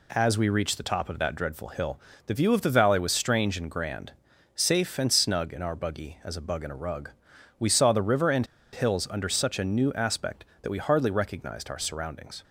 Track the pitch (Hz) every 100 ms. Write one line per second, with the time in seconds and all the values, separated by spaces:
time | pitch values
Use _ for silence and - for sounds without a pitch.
0 | _ 113 117 107 110 104 98 - - 92
1 | 82 80 78 73 85 80 - - 80 67
2 | - - - 110 190 233 160 123 104 98
3 | 87 - - 113 104 90 82 87 80 58
4 | - - _ _ _ - - 175 180 -
5 | 131 - - 92 85 - 87 80 85 76
6 | 76 82 - 82 76 85 76 69 87 73
7 | 73 - _ - - _ 110 - 127 110
8 | 98 135 165 135 117 _ _ - 120 95
9 | - 104 95 - 127 - 95 110 135 110
10 | 113 - - - - _ - 98 - 151
11 | 120 98 98 92 69 53 - 65 - 78
12 | 80 73 - - -